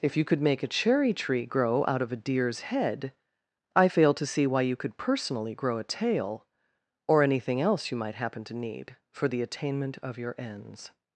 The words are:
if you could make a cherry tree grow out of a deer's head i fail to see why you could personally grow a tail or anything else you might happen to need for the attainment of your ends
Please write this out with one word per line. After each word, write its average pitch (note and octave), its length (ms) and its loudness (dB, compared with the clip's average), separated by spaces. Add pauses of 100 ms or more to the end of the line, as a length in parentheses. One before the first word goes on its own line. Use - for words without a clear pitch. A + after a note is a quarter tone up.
if D3 160 0
you D#3 80 2
could D3 160 2
make C#3+ 220 2
a C#3 40 -4
cherry B3+ 460 2
tree B2 320 -2
grow A#2+ 420 2
out C3 140 0
of A#2 100 -4
a B2 40 -2
deer's B2 460 -2
head C#3 520 -4 (640)
i F#3 120 8
fail D#3 280 6
to D3+ 100 -4
see C#3+ 220 0
why C3 160 2
you B2+ 120 0
could B2 220 -8
personally A#2+ 560 -4
grow A#2+ 240 -2
a A2 60 -6
tail B2 640 -4 (600)
or D3+ 140 6
anything C3+ 400 2
else F#3 300 0
you B2+ 60 -4
might G#2+ 180 -6
happen A2+ 300 -6
to G#2+ 80 -12
need A2+ 420 -8 (160)
for - 160 -2
the B2 140 -2
attainment C#3 580 -4
of B2+ 180 -8
your A#2+ 200 -8
ends G#2+ 540 -12 (240)